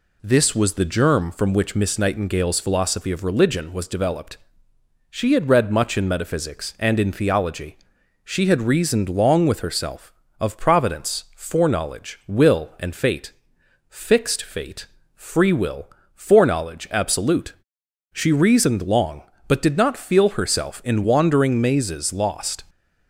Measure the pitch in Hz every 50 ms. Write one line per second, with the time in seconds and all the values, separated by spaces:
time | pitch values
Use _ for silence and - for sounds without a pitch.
0 | _ _ _ _ - 104 123 143 151 - - - - - - - 92 82 - 107
1 | 131 160 151 110 87 85 - - 104 98 98 104 92 - - 101 104 92 - -
2 | 104 - - 107 101 92 95 92 90 87 85 - - 98 95 92 95 - - 90
3 | - 95 90 85 98 92 92 123 185 175 117 92 78 82 92 92 87 - - 90
4 | 95 90 82 76 78 - - _ - _ _ _ _ _ _ _ _ _ _ _
5 | _ _ - - - 247 294 - 160 131 131 123 113 101 107 110 117 - - 104
6 | 95 92 90 87 87 - 92 80 76 78 71 - - - - - 107 113 113 107
7 | 104 98 87 - 104 98 95 104 92 85 78 - 76 78 - _ _ _ _ _
8 | _ _ _ _ _ - - 180 196 185 180 127 110 117 135 165 175 - - 107
9 | 98 90 87 95 107 127 156 170 170 151 - - - 85 - - - 73 62 -
10 | - - _ _ _ _ _ _ - 104 - - - 165 165 175 135 98 80 76
11 | - - - - - _ - - - - - 160 170 160 113 82 80 71 64 55
12 | - - - _ _ - 98 113 151 160 107 82 78 - - - - 90 82 -
13 | - 127 87 71 - - _ _ _ _ _ _ _ _ _ _ _ _ - -
14 | - - 214 240 233 - - - - - - - 69 78 - - - _ _ _
15 | _ _ _ _ - - - 160 185 196 180 127 98 76 67 69 - _ - _
16 | _ _ _ _ - - 196 220 190 123 87 80 82 82 82 80 - - - 107
17 | 95 - - - 92 135 170 - - - - _ _ _ _ _ _ _ _ _
18 | _ _ _ - - 160 151 139 165 214 240 240 - 135 117 98 90 90 104 120
19 | 101 76 76 73 - _ _ _ _ - - - - 160 143 170 226 285 254 -
20 | - - 180 185 196 202 - - 92 - - - 69 71 - - - 120 117 107
21 | 98 107 120 147 160 170 147 139 139 135 123 117 117 123 135 143 123 95 80 71
22 | 71 - 90 95 104 101 80 - - - - - - _ _ _ _ _ _ _
23 | _